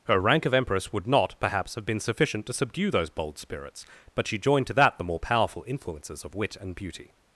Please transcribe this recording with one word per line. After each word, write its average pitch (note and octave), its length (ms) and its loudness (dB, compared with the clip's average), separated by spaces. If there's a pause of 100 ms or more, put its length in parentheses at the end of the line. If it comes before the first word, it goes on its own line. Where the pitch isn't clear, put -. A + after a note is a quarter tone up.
Her G#2 140 4
rank B2+ 280 4
of B2+ 60 2
empress A#2 380 2
would G2 140 -4
not, A#2+ 340 4
perhaps, G2 360 -2
have A2 100 -8
been G#2+ 140 -2
sufficient A2+ 480 -2
to B2 60 -6
subdue E3 360 -2
those F2+ 220 0
bold D#2 260 -6
spirits; - 480 -12 (300)
but A#2+ 100 -2
she G#2+ 140 -4
joined C#3 280 4
to A#2 60 -6
that C3 240 6
the F#2 60 -4
more E2+ 160 -2
powerful G#2+ 480 0
influences E2 580 -10
of E2 80 -14
wit G2 220 -4
and F#2+ 180 -10
beauty. - 400 -12 (220)